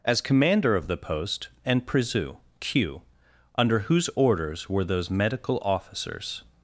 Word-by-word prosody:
As 120 -2 +3
commander 140 - +4
of 90 -6 -2
the - - -2
post 75 0 -4
and 125 0 +1
prisou. 120 - -1 0.2
Q. - - -1 0.5
Under 115 -2 +4
whose 170 - +2
orders 90 - +1
were 95 -1 0
those 90 -1 -2
medical 110 +6 0
officers 95 -2 -4
115 Hz, 135 wpm, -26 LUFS, 95-130 Hz, 0.5 s, commander